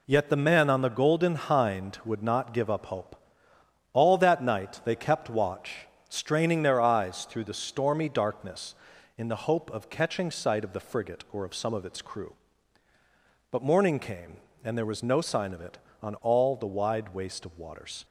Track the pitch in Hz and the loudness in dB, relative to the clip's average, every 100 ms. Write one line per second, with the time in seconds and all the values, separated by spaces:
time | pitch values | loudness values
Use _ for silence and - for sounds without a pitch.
0 | - 143 147 143 147 170 147 135 131 110 | 4 4 4 2 6 6 6 4 2 4
1 | 143 160 175 156 - 143 113 95 95 - | 4 4 2 0 2 2 4 0 -8 -10
2 | 110 107 110 120 127 117 110 101 - 95 | -6 -2 0 0 0 -2 0 -2 -4 -10
3 | - - _ _ _ _ _ _ _ 123 | -10 -20 _ _ _ _ _ _ _ 4
4 | 165 190 180 170 123 104 98 - - 113 | 6 6 6 4 2 0 -4 -6 -4 -2
5 | - 156 - 113 95 92 - - - _ | 0 0 0 0 0 -2 -14 -16 -18 _
6 | _ - - 156 165 165 147 127 117 113 | _ -12 -2 0 2 2 4 4 4 4
7 | 92 92 - 120 104 101 - - 139 151 | 0 -6 -10 -8 -8 -8 -8 -2 0 0
8 | 156 123 107 - 95 90 - - - - | 0 0 0 -2 -14 -14 -16 -18 -20 -20
9 | _ - 113 110 - 160 - 110 - - | _ -10 -6 -4 0 0 -2 -12 -10 -4
10 | 160 - 175 - 127 107 104 92 - 123 | -2 -2 -4 -2 0 0 -2 -10 -6 -6
11 | 92 87 - 104 92 - 117 110 92 - | -6 -12 -12 -8 -8 -6 -4 -4 -8 -14
12 | - 107 87 - _ _ _ _ _ _ | -12 -12 -12 -16 _ _ _ _ _ _
13 | _ _ _ _ _ 120 135 175 196 139 | _ _ _ _ _ -4 2 4 4 0
14 | - 92 85 - _ _ 113 117 110 104 | -4 -12 -12 -20 _ _ -6 -2 -2 -4
15 | 120 139 170 123 98 87 87 - _ _ | 0 0 0 -2 -2 -8 -14 -16 _ _
16 | 107 107 117 120 131 139 107 98 104 113 | -10 -4 2 4 4 0 -4 -2 0 -2
17 | 104 92 95 - 92 82 80 - - - | -6 -8 -8 -10 -14 -14 -14 -14 -14 -16
18 | - | -16